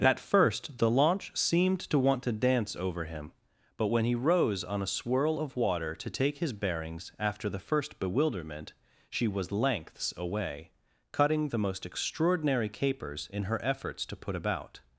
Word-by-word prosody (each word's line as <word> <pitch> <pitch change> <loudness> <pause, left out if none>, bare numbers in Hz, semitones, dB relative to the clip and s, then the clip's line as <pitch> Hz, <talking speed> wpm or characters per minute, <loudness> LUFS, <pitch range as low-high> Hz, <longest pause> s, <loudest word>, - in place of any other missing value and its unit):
At 130 0 +6
first 135 - +3
the 115 - +5
launch 150 - +3
seemed 185 +2 +4
to 145 - +2
want 135 -1 +3
to 125 - 0
dance 120 -1 +1
over 90 -2 -3
him, 75 -2 -9 0.4
but 110 - +1
when 115 -1 +3
he 120 +1 +2
rose 120 - +3
on 100 +3 -3
a 100 - -3
swirl 135 +10 +1
of 150 -4 -4
water 85 -10 0
to - - -7
take 140 +2 0
his 160 -7 -1
bearings 80 -5 -4
after 105 0 -1
the 100 - -5
first 150 +7 -2
bewilderment, 90 - -1 0.4
she 120 - +1
was 95 -3 -3
lengths 105 -4 0
away, 90 -3 -4 0.4
cutting 150 +1 +3
the 115 - -1
most 95 -3 -2
extraordinary 150 - +1
capers 100 - -3
in 100 0 -3
her 110 +2 -2
efforts 135 +2 -2
to - - -8
put - - -6
about. - - -4
115 Hz, 170 wpm, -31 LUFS, 95-140 Hz, 0.4 s, At